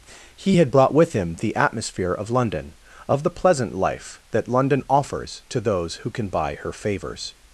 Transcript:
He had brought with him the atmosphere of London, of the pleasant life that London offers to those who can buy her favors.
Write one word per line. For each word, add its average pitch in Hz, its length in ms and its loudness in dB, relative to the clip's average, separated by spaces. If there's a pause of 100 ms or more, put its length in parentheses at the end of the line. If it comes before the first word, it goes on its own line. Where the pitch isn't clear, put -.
(340)
He 196 220 2
had 151 160 6
brought 131 220 6
with 165 180 4
him 85 240 -2
the 104 200 -4
atmosphere 107 580 -2
of 107 160 -6
London, 87 460 -2 (300)
of 120 160 0
the 170 80 0
pleasant 135 440 2
life 78 560 -4
that 107 180 0
London 131 400 2
offers 127 640 -2
to 127 100 -2
those 92 360 -2
who - 140 -8
can 104 200 -6
buy 78 240 -2
her - 180 -8
favors. 87 640 -8 (200)